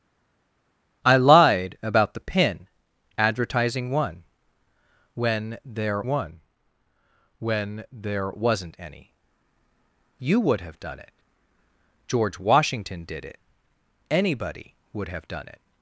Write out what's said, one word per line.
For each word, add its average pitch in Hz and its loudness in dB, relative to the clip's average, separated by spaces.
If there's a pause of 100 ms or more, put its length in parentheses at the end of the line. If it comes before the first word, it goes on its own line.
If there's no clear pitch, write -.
(1040)
I 127 6
lied 127 6
about 107 2
the - -10
pin 117 -2 (500)
advertising 120 -2
one 107 -4 (880)
when 113 -4
there 107 -4
one 107 -6 (960)
when 107 -4
there 101 -4
wasn't 104 -2
any. 73 -16 (1040)
You 165 2
would 127 2
have 82 -14
done 71 -10
it; - -20 (960)
George 107 0
Washington 101 0
did 76 -10
it, - -16 (680)
anybody 123 -2 (180)
would 95 -6
have 85 -10
done 73 -10
it. - -20 (200)